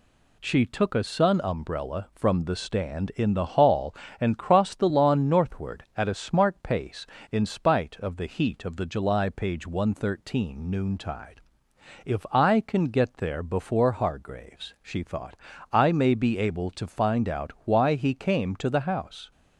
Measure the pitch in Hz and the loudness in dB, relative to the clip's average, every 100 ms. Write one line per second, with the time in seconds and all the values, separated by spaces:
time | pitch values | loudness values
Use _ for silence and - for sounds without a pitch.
0 | _ _ _ _ - 139 117 - 202 113 | _ _ _ _ 0 2 2 0 -2 0
1 | 98 - 170 196 95 85 78 78 67 82 | -4 2 2 2 0 -6 -4 -6 -4 -8
2 | 101 - 110 92 82 90 - 104 78 73 | -10 0 2 2 0 -4 -2 -4 -4 -6
3 | 95 - 110 95 85 - 143 76 69 - | -6 -2 0 0 0 4 6 4 -2 -12
4 | - - 117 110 - 185 196 - 190 147 | -20 -2 -2 -2 4 4 4 0 2 4
5 | 143 143 139 170 151 - 67 60 - - | 4 4 4 2 0 -6 -10 -12 -10 -2
6 | 104 98 - 170 196 - - 107 65 - | -2 -2 -2 2 2 0 -4 -4 -4 -16
7 | - - - 110 104 - 165 139 80 - | -20 -20 -4 -2 -2 0 2 2 -2 -6
8 | 101 87 85 - 139 - 95 82 87 110 | -8 -4 -6 -2 -2 -2 -8 -6 -6 -2
9 | 98 101 98 - 101 85 85 87 107 101 | 0 2 0 -2 -4 -4 -4 0 0 0
10 | 104 95 - 131 90 69 82 98 98 95 | -2 -4 -4 -4 -4 -6 -4 -2 -2 -4
11 | - 73 - - _ _ _ _ - - | -6 -10 -12 -20 _ _ _ _ -20 -16
12 | - 117 - 127 160 220 - 196 151 127 | -6 -6 0 2 4 2 2 0 2 2
13 | 120 - 87 73 85 95 - 113 127 110 | 0 -2 -4 -4 -2 -4 0 2 2 2
14 | 98 69 - 64 65 - - _ - 90 | -2 -4 -12 -16 -16 -16 -16 _ -8 -6
15 | 85 71 64 - - - - 110 147 170 | -6 -8 -10 -18 -20 -20 0 4 4 4
16 | 127 117 120 101 104 87 90 - 98 - | 4 4 2 0 -2 -2 -6 -6 -10 0
17 | 107 117 101 73 71 - - 110 139 147 | 0 2 0 -2 -6 -8 2 4 4 2
18 | 135 127 - 185 95 95 135 139 143 175 | 0 -2 -2 0 0 -2 0 0 -2 -4
19 | - - - _ _ | -6 -18 -20 _ _